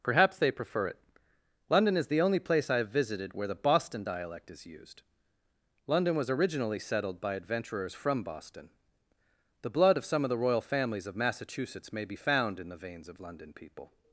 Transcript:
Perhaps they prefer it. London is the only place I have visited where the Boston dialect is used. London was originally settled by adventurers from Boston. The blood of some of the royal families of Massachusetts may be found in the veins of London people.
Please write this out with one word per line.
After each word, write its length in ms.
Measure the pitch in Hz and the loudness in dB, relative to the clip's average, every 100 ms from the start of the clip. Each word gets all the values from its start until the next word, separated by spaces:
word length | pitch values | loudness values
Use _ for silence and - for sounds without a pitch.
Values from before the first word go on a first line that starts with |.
Perhaps 340 | - 127 190 - | 4 6 6 6
they 140 | 143 | 0
prefer 360 | - 113 110 95 | 0 -4 -2 -2
it. 120 | - _ _ _ _ _ _ _ | -4 _ _ _ _ _ _ _
London 260 | 170 214 | 4 4
is 120 | 180 - | 2 2
the 140 | 151 | 2
only 180 | 185 190 | 4 2
place 300 | 185 160 131 | 2 0 2
I 80 | 123 | 0
have 120 | 107 | 2
visited 440 | 127 113 101 95 | 0 0 -2 -6
where 140 | - 101 | -4 -4
the 80 | |
Boston 480 | 92 143 160 - 117 | 0 4 4 2 -8
dialect 480 | 101 90 87 82 - | -6 -6 -6 -10 -14
is 160 | 85 | -18
used. 380 | 85 80 - - _ _ _ _ _ _ _ _ - | -16 -16 -18 -20 _ _ _ _ _ _ _ _ 0
London 280 | 160 175 | 2 2
was 140 | 160 127 | 2 0
originally 500 | 131 180 156 113 104 | 2 2 2 -2 -2
settled 400 | - 110 98 87 | -2 -2 -2 -4
by 160 | 101 | -4
adventurers 580 | 98 85 117 113 104 92 | -4 -2 -4 -2 -4 -6
from 300 | - 143 131 | -4 -2 0
Boston. 460 | 85 78 - - 76 _ _ _ _ _ _ _ _ _ | -2 -10 -12 -18 -18 _ _ _ _ _ _ _ _ _
The 80 | 123 | -4
blood 280 | 139 185 180 | 4 6 4
of 80 | |
some 180 | - 156 | 2 0
of 60 | 135 | 2
the 80 | 120 | 2
royal 240 | 123 117 | 2 2
families 440 | - 139 123 104 | 0 -2 0 -2
of 120 | 101 92 | -6 -2
Massachusetts 760 | 120 - 113 - 123 95 - | -2 -2 -8 -6 -6 -8 -8
may 140 | 110 | -8
be 100 | 101 | -6
found 440 | 101 - 143 113 92 | -4 0 2 0 -4
in 100 | 87 | -10
the 80 | 87 | -10
veins 320 | 92 85 78 | -12 -12 -14
of 100 | 82 | -14
London 340 | 87 80 78 | -14 -12 -16
people. 380 | - 78 73 69 _ _ | -16 -16 -14 -16 _ _